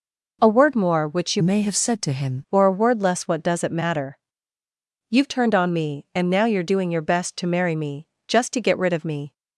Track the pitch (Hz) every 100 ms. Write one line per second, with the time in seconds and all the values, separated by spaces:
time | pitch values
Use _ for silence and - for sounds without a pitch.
0 | _ _ _ _ 220 214 302 240 180 165
1 | 151 165 175 208 170 208 208 190 - 226
2 | - 135 135 127 - 196 196 190 226 233
3 | 196 180 - 160 175 170 170 165 170 156
4 | 135 - _ _ _ _ _ _ _ _
5 | _ 233 277 - 240 208 180 170 151 143
6 | - 185 180 185 226 202 165 190 180 165
7 | 156 175 180 - 175 175 180 156 147 143
8 | - _ - 220 247 254 196 175 185 170
9 | 165 147 143 _ _